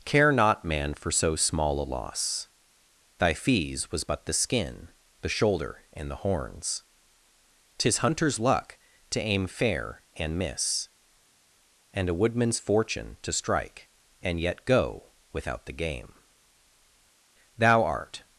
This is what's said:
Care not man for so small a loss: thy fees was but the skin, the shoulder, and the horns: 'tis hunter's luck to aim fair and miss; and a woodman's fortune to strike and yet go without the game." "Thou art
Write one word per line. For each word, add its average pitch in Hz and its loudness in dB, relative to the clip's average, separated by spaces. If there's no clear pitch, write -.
Care 147 6
not 110 4
man 73 0
for - -4
so 82 2
small 76 2
a 71 -2
loss: - -6
thy 85 2
fees 80 0
was 82 -4
but - -6
the 78 -4
skin, 82 -2
the - -6
shoulder, 80 0
and 73 -8
the 71 -8
horns: 67 -4
'tis - 2
hunter's 147 0
luck 113 0
to - -2
aim 98 0
fair 71 -2
and 80 -2
miss; - -4
and 95 -2
a 87 0
woodman's 113 2
fortune 110 0
to 87 -6
strike - -4
and 87 -2
yet 85 -2
go 82 0
without - -6
the - -10
game." 69 -6
"Thou 113 6
art - -4